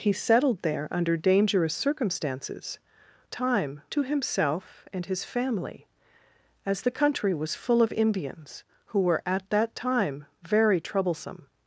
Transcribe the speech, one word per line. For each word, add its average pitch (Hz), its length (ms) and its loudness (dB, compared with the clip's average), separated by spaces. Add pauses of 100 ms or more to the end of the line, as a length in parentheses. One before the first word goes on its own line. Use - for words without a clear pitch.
He 208 120 2
settled 233 500 2
there 151 260 -2
under 170 260 0
dangerous 185 600 2
circumstances, - 1040 -4 (520)
time 190 600 -2
to 294 120 0
himself 190 880 -2
and 180 140 -4
his 185 180 -4
family, 240 640 -4 (800)
as 196 160 -2
the 247 100 2
country 269 440 0
was 151 200 -4
full 233 280 2
of 220 100 2
Indians, 185 720 -2 (220)
who 196 140 0
were 180 260 2
at 185 240 -2
that 214 260 0
time 190 520 -2 (140)
very 208 380 2
troublesome. - 680 -4 (200)